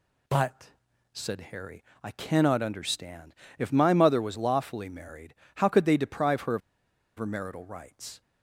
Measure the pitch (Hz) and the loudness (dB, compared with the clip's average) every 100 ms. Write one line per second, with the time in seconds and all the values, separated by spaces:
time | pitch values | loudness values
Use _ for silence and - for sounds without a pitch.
0 | _ _ _ 143 127 _ - _ _ _ | _ _ _ 0 0 _ -20 _ _ _
1 | _ - - 98 87 95 92 85 _ _ | _ -10 -8 -8 -10 -14 -14 -16 _ _
2 | 107 - - 156 151 123 113 98 - - | -14 -12 0 4 4 4 0 -4 -6 -6
3 | 87 87 80 _ - - - 135 160 175 | -8 -16 -18 _ -20 -8 0 4 4 6
4 | 165 131 107 107 117 135 - 113 95 87 | 6 4 -2 -4 0 0 -2 -10 -10 -12
5 | 85 78 82 _ _ - 190 196 160 147 | -14 -16 -18 _ _ 0 4 4 4 2
6 | 135 - 147 143 - 113 _ _ _ _ | 2 -2 0 0 -2 -6 _ _ _ _
7 | _ - 110 104 95 90 90 95 69 _ | _ -10 -6 -6 -8 -12 -14 -16 -16 _
8 | - - _ _ | -18 -18 _ _